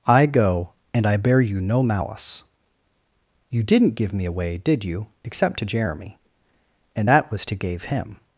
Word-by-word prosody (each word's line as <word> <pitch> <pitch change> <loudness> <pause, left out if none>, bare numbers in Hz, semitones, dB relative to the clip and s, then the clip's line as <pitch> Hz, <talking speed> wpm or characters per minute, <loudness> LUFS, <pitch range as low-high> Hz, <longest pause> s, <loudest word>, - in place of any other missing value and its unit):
I 130 +4 +7
go, 95 - +1 0.2
and 115 -2 +2
I 105 0 +3
bear 125 +5 +4
you 100 -6 -1
no 115 +8 +1
malice. 105 -7 -2 1.1
You 120 - -1
didn't 230 - +4
give 105 -4 -3
me 95 -2 -3
away, 85 -1 -4
did 140 - 0
you, 95 +3 -6 0.2
except - - 0
to - - -4
Jeremy, 110 +1 -4 0.8
and 110 +1 0
that 150 +1 +5
was 105 -4 -2
to 105 - -3
gave 90 -3 -6
him. - - -6
105 Hz, 170 wpm, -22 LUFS, 95-120 Hz, 1.1 s, I